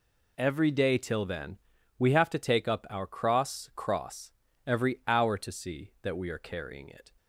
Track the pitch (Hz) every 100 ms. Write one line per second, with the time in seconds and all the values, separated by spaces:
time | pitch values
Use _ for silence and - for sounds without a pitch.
0 | _ _ _ - 135 139 156 139 135 127
1 | - 110 98 85 73 98 _ _ _ _
2 | 127 147 165 156 - 117 117 110 - 101
3 | 95 - 113 123 139 - - - - 92
4 | 65 - - _ _ _ - 123 127 123
5 | - 117 117 101 - - 92 76 101 _
6 | 101 87 90 78 - 87 69 69 67 -
7 | - _